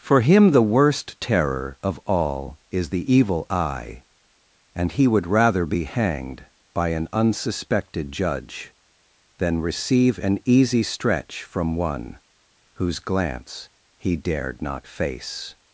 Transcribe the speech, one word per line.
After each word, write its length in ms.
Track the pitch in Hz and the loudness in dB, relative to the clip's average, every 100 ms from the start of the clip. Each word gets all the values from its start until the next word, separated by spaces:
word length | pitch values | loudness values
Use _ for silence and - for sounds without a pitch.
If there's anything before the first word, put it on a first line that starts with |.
For 200 | - 135 | 4 4
him 280 | 117 202 208 | 6 8 8
the 140 | 135 | 8
worst 580 | 110 117 147 139 - - | 6 4 4 2 -8 -12
terror 560 | - 101 73 65 67 69 | 0 2 2 -2 -6 -4
of 160 | 98 80 - | -6 -4 -2
all 500 | 92 76 69 69 71 _ | 0 0 -4 -8 -14 _
is 180 | 92 80 | -6 -4
the 240 | 90 85 | -4 2
evil 320 | 127 107 85 - | 2 4 -2 -2
eye, 520 | 92 80 65 57 58 _ _ _ _ _ _ _ | -2 -2 -6 -10 -16 _ _ _ _ _ _ _
and 180 | 87 87 | -6 -4
he 160 | 131 135 | 0 2
would 200 | 110 85 | 2 2
rather 400 | 107 117 92 82 | 2 2 2 -2
be 160 | 90 | -2
hanged 640 | 78 123 104 73 65 65 - _ _ | -4 -2 -2 -2 -8 -12 -18 _ _
by 160 | 85 85 | -4 -2
an 180 | 82 82 | -2 -2
unsuspected 960 | 110 113 107 120 - - 107 - 92 71 | 0 0 0 -6 -8 -2 -4 -2 -8 -8
judge 640 | 71 90 69 64 - - _ _ _ _ _ _ _ | -4 -2 -4 -8 -18 -18 _ _ _ _ _ _ _
than 240 | 87 82 | -2 0
receive 560 | 80 - - 127 127 101 | -2 -6 0 2 2 2
an 220 | 98 98 | -2 0
easy 380 | - 127 127 123 | 4 4 4 0
stretch 600 | 107 - 120 82 - - | -2 -2 -2 -2 -4 -16
from 320 | - 95 82 | -8 -2 -2
one 420 | 82 85 67 58 50 _ _ _ _ _ | 0 -2 -4 -8 -16 _ _ _ _ _
whose 240 | - 90 78 | -4 -4 -4
glance 720 | - 95 82 64 - - - _ _ _ | -4 -2 -2 -6 -12 -18 -20 _ _ _
he 160 | 98 | -4
dared 440 | 82 90 76 65 60 | -2 -2 -4 -6 -8
not 280 | 71 67 - | -8 -8 -12
face. 680 | - 78 62 - - - - _ | -6 -6 -6 -12 -14 -16 -20 _